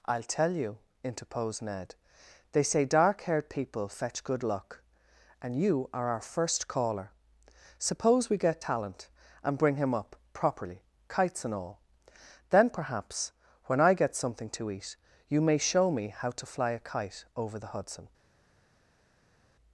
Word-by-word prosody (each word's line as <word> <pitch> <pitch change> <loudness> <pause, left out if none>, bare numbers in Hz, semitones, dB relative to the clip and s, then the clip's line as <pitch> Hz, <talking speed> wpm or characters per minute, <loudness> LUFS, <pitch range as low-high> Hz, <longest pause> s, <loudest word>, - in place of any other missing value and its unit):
"I'll 120 -1 -1
tell 160 +8 +2
you," 110 - -4 0.2
interposed 115 -2 -5
Ned, 100 -5 -8 0.6
"they 150 - +5
say 145 0 +3
dark 165 +8 +5
haired 155 -3 0
people 130 -7 -4
fetch 120 +4 -5
good 130 -2 -2
luck, 105 -5 -4 0.6
and 125 -1 -5
you 145 -4 +2
are 120 -1 -2
our 115 -3 -1
first 165 - 0
caller. 110 -7 -2 0.7
Suppose 235 +1 +4
we 210 - +3
get 165 -2 +2
Talent, 105 - -4 0.3
and 140 0 -1
bring 150 -2 +4
him 135 -4 +1
up 105 - -6 0.2
properly, 90 +1 -2 0.2
kites 185 -5 0
and 115 -4 -3
all. 90 -3 -9 0.7
Then 210 +6 +9
perhaps, 135 - -4 0.3
when 130 +2 +1
I 180 +4 +9
get - - +2
something 115 -4 -4
to 110 -1 -5
eat, 95 -1 -8 0.3
you 150 +1 +3
may 155 -1 +5
show 185 +5 +5
me 105 -10 -2
how 125 +3 -4
to 120 +2 -8
fly 125 -3 -1
a 115 - -4
kite 105 -4 -7
over 110 -2 -5
the 110 +2 -12
Hudson." 100 -3 -9
125 Hz, 155 wpm, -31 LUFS, 110-155 Hz, 0.7 s, Then